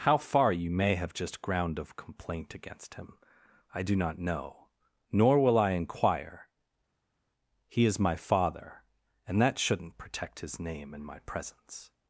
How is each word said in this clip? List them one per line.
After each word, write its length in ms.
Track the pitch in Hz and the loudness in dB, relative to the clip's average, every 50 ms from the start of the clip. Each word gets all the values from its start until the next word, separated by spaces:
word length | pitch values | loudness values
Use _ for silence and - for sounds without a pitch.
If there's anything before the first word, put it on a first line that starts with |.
| - | 4
How 120 | 143 151 | 4 2
far 340 | 147 - - - 143 135 113 | 2 0 2 2 4 4 4
you 200 | 92 87 85 85 | 2 2 -2 -2
may 240 | 85 90 98 101 101 | 0 2 2 2 2
have 180 | 87 85 82 - | 0 -2 -6 -6
just 300 | - 90 80 - - - | -8 -8 -8 -8 -10 -6
ground 340 | - 92 90 87 85 80 | -2 -2 0 0 -2 -2
of 180 | 82 78 - - | -4 -6 -8 -12
complaint 600 | - - - - - - - 85 82 76 _ - | -16 -16 -16 -18 -14 -10 -10 -8 -10 -10 _ -16
against 400 | - - - - - - - - | -16 -14 -14 -16 -16 -18 -16 -14
him, 240 | - 92 - - _ _ _ _ _ _ _ _ _ _ _ | -14 -14 -16 -18 _ _ _ _ _ _ _ _ _ _ _
I 120 | - 92 95 | -8 -6 0
do 120 | 95 101 | 0 2
not 220 | 92 90 80 80 | 2 2 0 -2
know, 520 | 90 87 87 85 73 69 69 - - - _ _ _ _ _ _ _ _ _ | -4 -4 -4 -2 -4 -6 -10 -16 -18 -20 _ _ _ _ _ _ _ _ _
nor 280 | - 101 110 127 139 143 | 2 4 6 6 6 6
will 200 | 135 127 117 113 | 6 6 6 6
I 120 | 104 98 92 | 4 4 2
inquire. 760 | 87 82 - - - - 104 85 71 - - - - - _ _ _ _ _ _ _ _ _ _ _ _ _ _ _ _ _ _ _ _ _ _ _ _ _ | 0 -2 -4 -2 2 2 2 2 2 -4 -12 -16 -20 -20 _ _ _ _ _ _ _ _ _ _ _ _ _ _ _ _ _ _ _ _ _ _ _ _ _
He 160 | - 120 117 | 2 2 4
is 160 | 110 98 101 | 4 4 2
my 160 | 98 87 82 | 2 0 0
father, 680 | - - - 104 95 90 82 82 - - - - - _ _ _ _ _ _ _ _ _ | -2 0 2 2 4 4 0 -2 -4 -16 -18 -20 -20 _ _ _ _ _ _ _ _ _
and 160 | - 90 104 | -2 2 4
that 200 | 117 135 - - | 4 2 2 -2
shouldn't 360 | - - 110 80 82 82 - | -2 -2 -2 -2 -4 -14 -16
protect 440 | - - - - - 85 - _ - | -18 -16 -14 -10 -10 -10 -10 _ -12
his 180 | - 76 - - | -12 -12 -10 -8
name 340 | 85 82 80 73 73 71 | -8 -8 -8 -8 -10 -12
in 120 | 73 73 73 | -14 -14 -12
my 160 | 73 73 73 | -14 -14 -14
presence." 720 | _ - - 80 73 - - _ _ - - - - - _ _ _ | _ -8 -8 -8 -8 -8 -16 _ _ -20 -20 -20 -20 -20 _ _ _